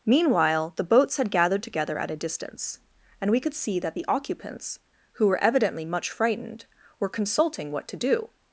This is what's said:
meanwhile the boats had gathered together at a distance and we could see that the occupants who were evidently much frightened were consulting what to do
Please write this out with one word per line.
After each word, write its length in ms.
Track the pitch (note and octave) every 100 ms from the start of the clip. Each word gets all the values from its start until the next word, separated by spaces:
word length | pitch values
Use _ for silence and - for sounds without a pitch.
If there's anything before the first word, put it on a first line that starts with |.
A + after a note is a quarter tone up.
meanwhile 680 | - C#4 E4+ F#3 D#3 D#3+ D#3+ -
the 60 |
boats 340 | E3+ A#3 C#4 -
had 120 | C4
gathered 320 | F3 F3 G3
together 380 | - D#3 D#3 D3+
at 100 | D#3+
a 60 |
distance 640 | D#3 D#3+ - - - - - _ _ _ _
and 100 | G3+
we 100 | B3
could 140 | D4
see 260 | - - F3+
that 180 | E3+
the 100 | E3+ -
occupants 720 | C4 C#4 - - - - - _ _ _
who 140 | - G#3
were 160 | F#3
evidently 420 | A3 B3+ G#3+ D#3+
much 240 | D#3+ F3 -
frightened 580 | - A3+ A3 - A3 - _ - _
were 80 | G3
consulting 640 | - G3+ - D#4+ - D3
what 160 | D3 -
to 80 | E3
do 320 | B3+ A#3+ - _ _